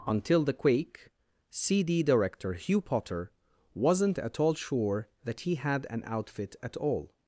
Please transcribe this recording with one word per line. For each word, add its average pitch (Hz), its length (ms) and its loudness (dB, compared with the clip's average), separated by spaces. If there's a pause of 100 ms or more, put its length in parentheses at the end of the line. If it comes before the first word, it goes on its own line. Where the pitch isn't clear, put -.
Until 110 360 2
the 135 100 0
quake, - 560 0 (420)
C 196 320 0
D 170 180 2
Director 107 520 2
Hugh 90 280 0
Potter 92 500 -4 (440)
wasn't 185 420 2
at - 220 -6
all 160 160 2
sure 110 540 -2 (160)
that 117 160 -6
he 175 140 -2
had 139 340 -2
an 117 160 -6
outfit 110 580 -6
at 120 140 -8
all. 120 340 -4 (160)